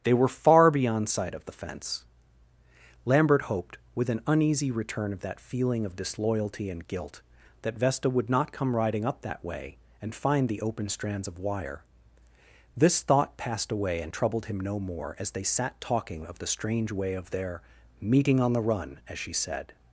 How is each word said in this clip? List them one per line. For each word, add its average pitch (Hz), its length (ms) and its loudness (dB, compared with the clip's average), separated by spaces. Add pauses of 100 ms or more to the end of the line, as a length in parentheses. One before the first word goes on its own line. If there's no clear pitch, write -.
They 120 100 4
were 127 140 6
far 160 440 8
beyond 113 380 0
sight - 260 -4
of - 100 -12
the - 60 -10
fence. - 540 -10 (1000)
Lambert 143 380 6
hoped, - 340 -6 (160)
with 120 160 0
an 113 160 -2
uneasy 151 460 2
return 107 420 -4
of 95 60 -8
that 95 200 -6
feeling 123 460 -2
of 90 100 -8
disloyalty 107 760 -2
and 85 180 -8
guilt, 87 340 -8 (400)
that 113 160 -4
Vesta 131 320 0
would 123 200 0
not 135 240 0
come 131 220 -2
riding 110 300 0
up - 160 -4
that - 220 -8
way 71 340 -8 (240)
and 110 140 -8
find 139 340 0
the 104 120 -4
open 110 280 -4
strands 101 380 -4
of 85 100 -10
wire. 90 460 -6 (920)
This 165 260 4
thought - 340 4
passed 117 360 -6
away 92 280 0
and 80 120 -8
troubled 110 340 0
him 98 140 -4
no 101 180 -2
more 82 400 -6
as 104 140 -6
they 98 100 -6
sat - 380 -4
talking 82 440 -2
of - 140 -12
the 87 80 -8
strange 110 460 -2
way 95 220 -2
of 92 160 -8
their 92 300 -4 (400)
"meeting 131 380 4
on 120 140 4
the 120 80 2
run," 92 480 -2
as - 100 -10
she - 140 -8
said. 71 400 -6 (200)